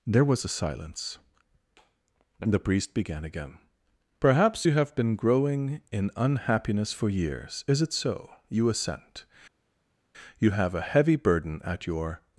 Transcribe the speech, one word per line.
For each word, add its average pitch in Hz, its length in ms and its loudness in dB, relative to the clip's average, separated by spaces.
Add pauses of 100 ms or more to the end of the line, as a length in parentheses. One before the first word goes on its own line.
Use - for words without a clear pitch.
There 120 200 6
was 135 180 2
a - 80 -6
silence. - 680 -8 (1200)
The 101 200 2
priest 98 360 0
began 82 280 -4
again: 78 360 -10 (600)
"Perhaps 165 460 4
you 170 80 4
have 147 240 0
been 117 220 0
growing 139 760 0
in 101 240 -2
unhappiness 113 760 0
for - 160 -2
years; 82 580 -4
is 139 160 2
it 160 100 -2
so? - 380 -6 (180)
you 113 200 2
assent. - 560 -6 (1160)
You 104 180 4
have 92 160 0
a 85 80 -4
heavy 151 360 2
burden 82 480 0
at 87 200 -6
your 80 380 -6 (160)